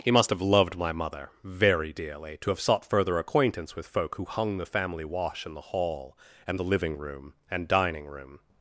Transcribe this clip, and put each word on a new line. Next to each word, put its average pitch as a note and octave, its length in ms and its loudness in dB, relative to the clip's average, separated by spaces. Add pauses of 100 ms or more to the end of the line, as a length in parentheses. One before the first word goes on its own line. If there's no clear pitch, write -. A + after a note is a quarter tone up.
He A#2+ 80 2
must A#2+ 200 6
have F#2+ 100 2
loved F#2+ 380 4
my E2+ 140 -2
mother D#2 380 -6 (140)
very F#2 480 2
dearly D#2 460 -10
to - 120 -2
have F#2+ 120 -2
sought - 240 2
further F#2 340 2
acquaintance G2 560 0
with E2+ 120 -10
folk E2+ 280 -4
who F#2+ 100 -6
hung G#2+ 320 -2
the F2 100 -6
family F2 380 -4
wash E2 400 -4
in D#2+ 100 -10
the D2 60 -10
hall D2+ 560 -4 (300)
and F#2 140 -4
the F#2 40 -4
living F2 340 0
room C#2+ 360 -12 (160)
and F2 180 -6
dining E2+ 380 2
room. C#2+ 340 -14 (220)